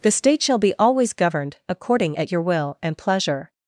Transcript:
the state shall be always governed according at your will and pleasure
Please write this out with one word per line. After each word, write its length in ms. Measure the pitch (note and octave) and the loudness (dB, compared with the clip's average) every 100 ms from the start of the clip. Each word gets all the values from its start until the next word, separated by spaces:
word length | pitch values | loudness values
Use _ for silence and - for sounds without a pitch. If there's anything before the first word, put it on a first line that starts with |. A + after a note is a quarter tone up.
the 100 | G#3+ | 2
state 300 | - C4+ D4+ | 2 2 2
shall 160 | - A#3+ | 0 2
be 160 | G3 - | 2 2
always 340 | A3 C4 A#3+ | 2 2 0
governed 440 | - F3 D#3+ C#3+ - - | 0 -2 0 -6 -10 -10
according 480 | F#3 - A#3+ E3+ | -8 -2 0 0
at 160 | D3 D3+ | -2 -2
your 100 | F3 | -2
will 360 | E3+ E3 C#3+ - | 0 0 -2 -4
and 160 | E3 D#3+ | -6 -4
pleasure 540 | - F#3+ F3 C#3 D#3 _ | -2 -2 0 -4 -6 _